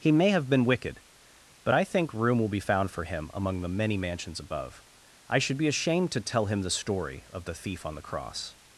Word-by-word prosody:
He 155 - +5
may 165 +6 +7
have 175 -9 +3
been 135 -3 +6
wicked; 125 -2 +1 0.6
but - - +5
I - - +7
think 185 -6 0
room 120 +2 +3
will 110 -1 +2
be 100 -1 -2
found 95 -1 +2
for 85 -1 -6
him 80 -2 -7
among 95 -2 -2
the 90 - -4
many 105 +3 0
mansions 85 -3 -5
above. - - -8 0.5
I 130 - +4
should 135 0 +1
be 155 +1 +1
ashamed 165 +4 +2
to - - 0
tell 110 +1 0
him 100 -1 0
the 90 - -4
story 90 - -2
of 90 -2 -11
the 85 - -6
thief 90 -1 -8
on 75 0 -7
the 75 - -14
cross." - - -7
105 Hz, 235 wpm, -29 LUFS, 90-135 Hz, 0.6 s, may